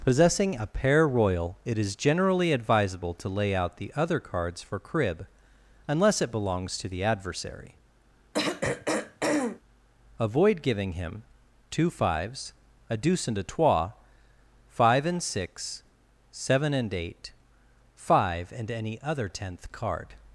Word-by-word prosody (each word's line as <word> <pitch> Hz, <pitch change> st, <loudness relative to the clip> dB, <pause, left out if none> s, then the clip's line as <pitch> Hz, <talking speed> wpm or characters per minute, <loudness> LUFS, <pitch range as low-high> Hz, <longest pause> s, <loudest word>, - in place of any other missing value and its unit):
Possessing 170 Hz, +8 st, +5 dB
a 110 Hz, -, -5 dB
pair 145 Hz, +9 st, +4 dB
royal, 95 Hz, -, +1 dB
it 120 Hz, -2 st, -3 dB
is 100 Hz, -2 st, -1 dB
generally 180 Hz, -, +3 dB
advisable 100 Hz, -8 st, +1 dB
to 100 Hz, -, -8 dB
lay 100 Hz, +1 st, 0 dB
out 90 Hz, -2 st, -2 dB
the 100 Hz, +4 st, -9 dB
other 160 Hz, -2 st, +1 dB
cards 85 Hz, -2 st, -5 dB
for -, -, -7 dB
crib, -, -, -2 dB, 0.6 s
unless 190 Hz, +6 st, +4 dB
it -, -, 0 dB
belongs 95 Hz, -4 st, -3 dB
to -, -, -6 dB
the 95 Hz, 0 st, -6 dB
adversary. 100 Hz, -5 st, -4 dB, 2.5 s
Avoid 155 Hz, -, +4 dB
giving 100 Hz, -9 st, -1 dB
him 90 Hz, +5 st, -9 dB, 0.5 s
two 165 Hz, +3 st, +2 dB
fives, 135 Hz, -4 st, -2 dB, 0.4 s
a 115 Hz, -, -2 dB
deuce 170 Hz, +9 st, +1 dB
and 120 Hz, -4 st, -2 dB
a 100 Hz, -, -3 dB
trois, -, -, +3 dB, 0.8 s
five 120 Hz, +5 st, +5 dB
and 175 Hz, +1 st, -1 dB
six, 105 Hz, -, -5 dB, 0.5 s
seven 145 Hz, +3 st, +1 dB
and 120 Hz, -7 st, -1 dB
eight, 85 Hz, -2 st, -8 dB, 0.6 s
five 85 Hz, +1 st, +2 dB
and 115 Hz, -2 st, -7 dB
any 110 Hz, -1 st, -6 dB
other 145 Hz, -8 st, -3 dB
tenth 90 Hz, 0 st, -11 dB
card. -, -, -6 dB
110 Hz, 130 wpm, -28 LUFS, 95-150 Hz, 2.5 s, Possessing